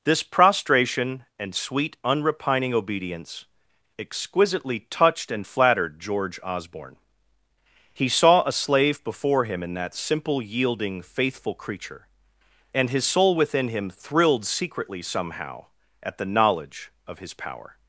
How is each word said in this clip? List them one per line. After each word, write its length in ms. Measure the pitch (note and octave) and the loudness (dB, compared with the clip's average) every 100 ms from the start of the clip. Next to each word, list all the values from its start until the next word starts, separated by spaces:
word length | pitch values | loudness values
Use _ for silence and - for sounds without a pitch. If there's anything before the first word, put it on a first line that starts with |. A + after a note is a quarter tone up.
This 200 | - D#3+ | 2 0
prostration 1000 | - - F#3 G3+ - C3 B2 - B2+ C3 - - | 0 6 6 6 2 2 2 -2 -4 -6 -14 -10
and 160 | G2+ | -8
sweet 420 | F#2 - C3 D#3 - | -8 -6 -4 -4 -4
unrepining 720 | B2 D3 D3+ D3+ - C3 B2+ | -2 0 0 -2 -2 -2 0
obedience 720 | A#2 G2 G2 F2+ E2+ F2 - - _ _ _ _ - | -2 -2 -6 -6 -10 -12 -16 -18 _ _ _ _ -16
exquisitely 880 | G#2 - - - G3+ F3 C3 A#2 _ | -12 -10 -4 2 2 2 -4 -8 _
touched 400 | - E3 D#3+ - | 2 2 2 -8
and 160 | A2 | -8
flattered 560 | G2 - B2+ G#2+ E2 D2+ | -6 4 4 4 -2 -6
George 400 | F#2+ G2+ F#2+ - | -6 -4 -4 -6
Osborne. 540 | F#2 F2+ E2 E2 C2+ - _ _ _ _ _ _ _ _ _ | -8 -8 -8 -14 -16 -20 _ _ _ _ _ _ _ _ _
He 160 | - C3 | -4 0
saw 400 | - E3+ F3 C#3+ | 6 8 8 4
a 40 | |
slave 500 | - - C#3 C#3+ D3 | -4 0 2 2 0
before 400 | - - C#3+ C#3 | -8 -4 0 0
him 180 | A2+ F2+ | 0 -4
in 120 | F2 | -6
that 200 | F2 F2+ | -6 -6
simple 480 | - - D#3 D#3 C#3 | -8 -4 -4 -2 -4
yielding 600 | G#2 A#2 B2+ A2+ G#2 F#2+ | -4 -2 -2 -2 -4 -6
faithful 520 | E2+ - C3 - A2+ | -8 -4 -4 -2 -8
creature, 540 | G2 - G2 - C#2 _ _ _ _ _ _ _ | -8 -10 -10 -12 -16 _ _ _ _ _ _ _
and 160 | C3+ B2+ | -2 0
his 140 | C3+ | 0
soul 320 | - F3+ F#3+ E3+ | 0 4 4 4
within 320 | D3 C#3 B2+ | 2 0 -2
him 220 | A2 G2 | -4 -6
thrilled 560 | - - D#3 E3 B2+ G2+ | -12 -2 4 4 4 0
secretly 560 | - F3+ - - F#2+ | -4 -6 -6 -8 -8
somehow 640 | - G#2 F2 - C#2+ A#1+ - _ _ _ | -6 -4 -4 -8 -12 -12 -18 _ _ _
at 160 | - - | -12 -6
the 80 | G2 | -2
knowledge 680 | G#2 A2 F2 C#2+ - - _ - | 4 4 2 -6 -16 -18 _ -16
of 140 | F2 | -14
his 140 | F2 | -14
power. 420 | - - B1 - _ | -12 -12 -12 -18 _